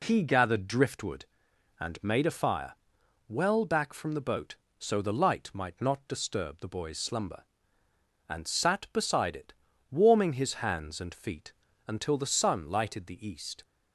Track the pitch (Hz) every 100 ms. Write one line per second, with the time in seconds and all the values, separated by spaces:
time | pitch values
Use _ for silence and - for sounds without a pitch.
0 | - 226 151 131 120 110 95 117 135 -
1 | 98 67 - _ _ _ _ _ 82 82
2 | 101 117 156 - 135 87 67 - _ _
3 | _ _ _ 107 190 220 214 160 147 -
4 | 156 151 131 95 76 - _ _ - 104
5 | 101 110 185 120 - 98 90 - 127 139
6 | - 131 - 110 78 73 90 95 82 78
7 | - 120 95 - _ _ _ _ _ _
8 | _ _ - 85 80 - 170 196 - -
9 | - 139 92 69 - _ _ _ _ 139
10 | 220 226 185 131 135 - 113 85 76 -
11 | 87 - - 76 - _ _ _ - 107
12 | - 143 135 - 208 113 76 101 110 110
13 | 87 90 107 78 - - - _ _